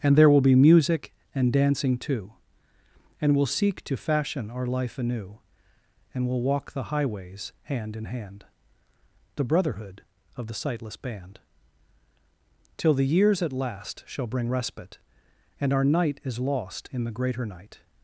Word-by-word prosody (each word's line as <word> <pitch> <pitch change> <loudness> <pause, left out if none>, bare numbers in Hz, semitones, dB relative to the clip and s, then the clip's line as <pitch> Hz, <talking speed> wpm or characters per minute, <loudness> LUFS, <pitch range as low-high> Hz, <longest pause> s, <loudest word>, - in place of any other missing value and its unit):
And 140 -1 +6
there 155 0 +10
will 145 -1 +7
be 135 -1 +6
music 160 +3 +7 0.2
and 125 -3 +1
dancing 140 -2 +2
too, 115 -7 -5 0.9
And 145 -1 +4
we'll 140 0 +3
seek 200 - 0
to 135 - -3
fashion 150 -4 -2
our 125 +2 -5
life 125 -1 -3
anew; 115 -5 -4 0.8
And 125 -1 -1
we'll 125 0 -1
walk 140 +3 -1
the 135 -2 -6
highways 105 -10 -4
hand 110 -7 -5
in 110 0 -7
hand, 105 -4 -9 0.9
The 140 - -1
Brotherhood 120 - -1 0.3
of 120 -3 -7
the 115 - -8
Sightless 115 -6 -5
Band; 100 -6 -10 1.4
Till 155 -2 +3
the 135 0 +2
years 185 +6 +4
at 155 -5 -2
last 125 -6 -6
shall 130 - -5
bring 120 +1 -3
respite 125 -1 -5 0.6
And 140 -1 +1
our 135 0 +2
night 150 0 +2
is 125 -3 -5
lost 130 -7 -4
in 120 -2 -2
the 115 - -4
Greater 125 +1 -3
Night. 100 0 -14
130 Hz, 155 wpm, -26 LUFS, 115-140 Hz, 1.4 s, there